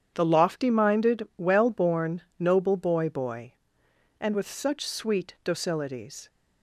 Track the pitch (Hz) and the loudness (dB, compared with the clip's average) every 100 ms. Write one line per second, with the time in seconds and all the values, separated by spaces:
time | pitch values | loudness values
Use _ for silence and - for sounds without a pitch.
0 | _ - 165 160 180 - 254 226 208 214 | _ -2 4 4 4 2 0 4 2 4
1 | 233 226 214 - 175 196 240 214 175 165 | 2 0 -6 -4 2 4 2 2 0 0
2 | 160 170 _ _ 175 190 190 196 180 165 | -2 -6 _ _ 2 2 2 -2 0 0
3 | 160 147 127 117 120 _ _ _ _ _ | -2 -4 -6 -8 -14 _ _ _ _ _
4 | _ _ 214 208 185 - 277 294 - - | _ _ -4 -2 -4 -4 -4 -4 -8 -6
5 | 220 202 180 _ - 165 190 160 143 127 | -2 -2 -4 _ -6 -4 -2 -4 -4 -8
6 | 110 - - _ _ _ | -12 -18 -20 _ _ _